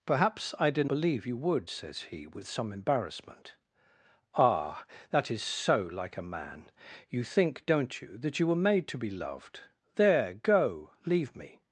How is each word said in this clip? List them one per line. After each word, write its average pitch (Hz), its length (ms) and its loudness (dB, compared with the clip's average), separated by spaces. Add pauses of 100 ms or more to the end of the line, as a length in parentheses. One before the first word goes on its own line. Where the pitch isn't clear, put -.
"Perhaps 165 540 6
I 151 120 6
did 143 180 2
believe 147 380 2
you 123 100 -4
would," 135 320 0
says - 340 -12
he, 76 240 -12
with 92 200 -14
some 110 260 -6
embarrassment. 98 800 -6 (800)
"Ah! 85 520 0 (240)
That 143 200 -2
is 113 120 -6
so - 400 0
like 90 340 -8
a 87 60 -10
man! 78 480 -14 (400)
You 123 140 -4
think, 165 420 0
don't 147 340 0
you, 104 180 -16
that 143 200 -6
you 165 80 2
were 170 100 2
made 190 320 2
to 131 100 -10
be 110 120 -6
loved? 71 500 -10 (360)
There, 143 380 4
go! 113 580 0 (120)
Leave 170 320 -2
me!" - 240 -18 (100)